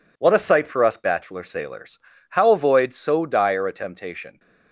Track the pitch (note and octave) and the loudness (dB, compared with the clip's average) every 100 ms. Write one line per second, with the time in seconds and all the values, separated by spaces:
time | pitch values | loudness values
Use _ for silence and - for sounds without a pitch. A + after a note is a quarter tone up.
0 | _ _ D3+ G#3 - D#3 D3 C3 A2+ - | _ _ 2 2 2 2 2 0 0 0
1 | F#2+ E2+ - F#2 F2 F2 C#2+ A1+ - - | -4 -4 -6 -14 -10 -10 -10 -14 -18 -20
2 | _ _ _ - A3 G3 C#3+ C3 B2+ - | _ _ _ 0 2 4 4 2 2 -6
3 | - D#3 D#3+ A#2 G2+ F#2+ F#2+ - G2 F2+ | -4 -2 0 0 0 0 -4 -8 -14 -12
4 | F#2 E2+ - _ _ _ _ | -14 -12 -16 _ _ _ _